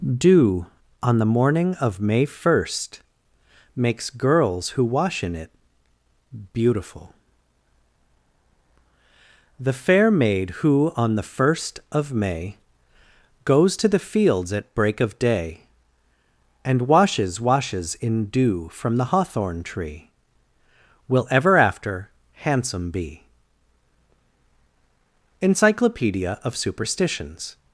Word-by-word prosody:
Dew 125 - +4 0.4
on 120 -2 +3
the 110 - +2
morning 145 +11 +2
of 110 -8 -3
May 110 +6 +2
first 145 - -1 0.7
makes 120 -2 -2
girls 130 - +1
who 130 - -1
wash 140 - -1
in 85 -2 -5
it 80 0 -13 1.0
beautiful. 115 -4 -2 2.5
"The 135 +1 -1
fair 185 - +4
maid 105 - +1
who 155 +1 +3
on 115 -2 0
the 105 - -4
first 150 +4 -1
of 145 -2 -3
May 95 -3 -4 0.9
Goes 160 +7 +4
to 220 - +3
the 200 -2 +2
fields 100 - 0
at 105 - -6
break 105 0 0
of 110 -3 -2
day 85 -10 -2 1.0
And 130 -1 0
washes 145 - +3
washes 120 - -1
in 110 -2 -3
dew 100 -8 -1
from 115 +7 -4
the 125 +1 +1
hawthorn 105 - -2
tree 80 -4 -11 1.0
Will 130 -3 +1
ever 185 +9 +5
after 100 - +1 0.2
handsome 120 - -3
be." 85 -5 -9 2.2
Encyclopedia 190 - +2
of - - -5
Superstitions. 80 +4 -4
120 Hz, 105 wpm, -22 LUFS, 100-145 Hz, 2.5 s, ever